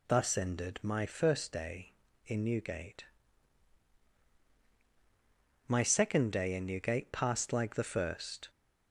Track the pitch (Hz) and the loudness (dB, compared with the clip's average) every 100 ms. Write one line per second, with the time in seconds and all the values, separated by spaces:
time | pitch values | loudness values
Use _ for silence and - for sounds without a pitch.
0 | - 120 - - 92 87 90 95 104 107 | 4 2 4 0 -2 -2 -6 -6 -2 -2
1 | 104 - 165 143 - - 82 87 92 _ | -2 2 2 2 -2 -6 -6 -10 -14 _
2 | _ _ - 107 110 117 - 82 87 - | _ _ -4 -2 0 0 -2 -8 -10 -16
3 | - _ _ _ _ _ _ _ _ _ | -20 _ _ _ _ _ _ _ _ _
4 | _ _ _ _ _ _ _ _ _ _ | _ _ _ _ _ _ _ _ _ _
5 | _ _ _ _ _ _ - 120 113 - | _ _ _ _ _ _ 0 2 4 4
6 | 214 160 113 98 92 92 92 92 - 123 | 4 4 4 2 0 0 -2 -2 0 -2
7 | - - 127 117 - 123 113 - - 113 | -2 -2 0 0 0 0 0 -2 -2 0
8 | 85 - - - - _ _ _ _ | -2 -4 -10 -12 -16 _ _ _ _